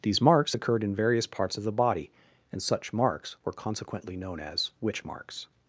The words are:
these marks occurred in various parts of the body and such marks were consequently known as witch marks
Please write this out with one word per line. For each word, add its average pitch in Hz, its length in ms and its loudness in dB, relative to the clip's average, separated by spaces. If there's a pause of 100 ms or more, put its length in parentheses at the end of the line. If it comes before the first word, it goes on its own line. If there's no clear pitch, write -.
these 104 180 2
marks 147 340 6
occurred 113 300 0
in 101 120 0
various 113 320 2
parts - 300 -2
of 104 80 -6
the 110 80 0
body 107 380 0 (420)
and 101 80 -6
such - 320 -2
marks 107 520 0
were - 80 -2
consequently - 640 -6
known 92 240 -6
as 78 420 -4
witch 110 240 -2
marks - 420 -12 (220)